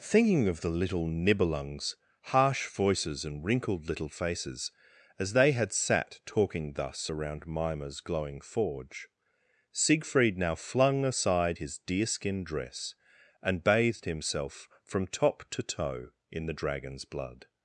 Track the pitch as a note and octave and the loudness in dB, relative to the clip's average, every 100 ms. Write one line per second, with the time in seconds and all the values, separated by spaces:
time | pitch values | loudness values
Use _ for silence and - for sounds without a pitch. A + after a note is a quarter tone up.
0 | - G#3+ A#3 F3 G2+ E2 F2 E2 F2+ F2+ | 4 4 6 4 4 2 0 0 0 0
1 | E2 E2 F2+ G#2 F2 D2 C#2 C#2+ - - | 0 2 4 4 4 0 -4 -8 -8 -10
2 | _ _ - C3 C3+ C3+ - - G2 F#2+ | _ _ 0 4 4 2 -6 2 2 2
3 | E2 C#2+ D2+ D2 E2 B2+ B2 F2+ D#2 D#2+ | -2 -6 -6 -6 0 0 0 -4 -4 -4
4 | D#2 - F2 F2 - B1+ - _ _ - | -6 -4 -4 -2 -8 -10 -12 _ _ -20
5 | _ _ F#2+ A#2+ C#3+ B2 G2+ - - G#2 | _ _ 0 4 4 4 -2 -2 2 0
6 | - - - - G2 F2 D2+ C#2 C#2 - | 0 -12 -4 2 2 0 -4 -4 -6 -6
7 | - D#2 D2+ D2+ E2 D#2+ D#2+ D#2 C#2+ C#2 | -6 -4 -4 -6 -6 -2 -2 -2 -6 -10
8 | - D#2+ D2 C#2+ - - G2 C#2 C2 - | -4 -4 -4 -8 -6 -2 -2 -4 -12 -16
9 | - _ _ _ _ _ _ - - D#3 | -18 _ _ _ _ _ _ -2 2 2
10 | - C#3 A#2+ F2+ F2 D#2+ - B2 C3+ C#3 | 4 4 4 4 0 -2 -2 4 4 4
11 | C3+ - G2+ F2+ F2 E2+ D2+ - - F#2 | 0 0 2 4 2 -2 -8 -10 -2 0
12 | A2+ - G2 F#2+ E2+ D2+ B1 - - - | 0 -2 -4 -4 -4 -6 -6 -10 -12 -12
13 | _ _ _ _ - F2+ G#2 A2 A#2 A2 | _ _ _ _ -2 2 4 4 4 0
14 | F#2 D#2+ - D#2 C#2+ - - _ _ G2+ | -6 -4 -4 -4 -4 -8 -20 _ _ -4
15 | F#2 - D3 - - - - - D2+ B1+ | -2 0 0 0 -8 -8 -6 -4 -4 -4
16 | C#2+ _ _ E2 D#2+ D2+ D2+ C#2+ C2+ C2+ | -10 _ _ -6 -6 -4 -4 -4 -8 -12
17 | - C#2+ C2 B1 - _ | -10 -8 -8 -12 -20 _